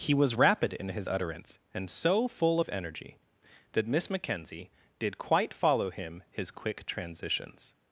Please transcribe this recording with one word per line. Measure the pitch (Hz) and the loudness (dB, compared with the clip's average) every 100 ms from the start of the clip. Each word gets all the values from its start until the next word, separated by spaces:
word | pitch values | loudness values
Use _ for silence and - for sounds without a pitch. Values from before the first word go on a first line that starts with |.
He | - | 2
was | 143 139 | 4 4
rapid | 117 147 214 107 | 6 6 6 0
in | - 95 | 0 -4
his | 92 95 | -4 -2
utterance, | 95 87 80 - - _ | -2 -2 -4 -12 -20 _
and | 98 95 | -6 -4
so | - 165 202 247 | 0 2 2 0
full | - 165 165 | 2 2 2
of | 165 | 0
energy, | 98 87 80 - - _ _ _ - _ | -2 -4 -8 -14 -18 _ _ _ -20 _
that | 113 | -2
Miss | 107 147 - | 2 0 0
Mackenzie | 190 - 95 82 82 - _ _ _ | -4 -4 -6 -6 -14 -14 _ _ _
did | 107 - | -4 -4
quite | - 165 220 | 2 2 2
follow | - 165 131 98 | 2 4 4 0
him | - 85 85 - | -4 -8 -10 -10
his | - 95 | -6 -6
quick | - 110 - - | -4 -6 -4 -8
transitions. | - 87 85 85 - - - - _ _ | -8 -8 -8 -4 -4 -4 -14 -18 _ _